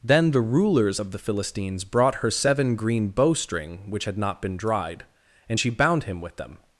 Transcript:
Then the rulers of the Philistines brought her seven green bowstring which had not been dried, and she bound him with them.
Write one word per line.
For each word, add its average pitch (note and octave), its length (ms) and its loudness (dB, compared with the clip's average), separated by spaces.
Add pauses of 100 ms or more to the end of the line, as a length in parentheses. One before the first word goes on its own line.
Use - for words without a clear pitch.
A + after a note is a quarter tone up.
Then D#3 280 4
the C3+ 100 4
rulers A#2+ 580 2
of G2+ 140 -6
the G2 80 -8
Philistines G2 640 -4
brought A#2+ 320 2
her A2+ 160 0
seven C3+ 440 2
green A2 340 0
bowstring G2 800 -2
which G2+ 160 -6
had G2+ 140 -6
not G2+ 240 -4
been F#2 160 -4
dried, F#2+ 480 -4 (440)
and A2+ 100 -2
she B2 120 0
bound D3 340 2
him F2+ 160 -8
with E2+ 160 -12
them. C2+ 240 -14 (200)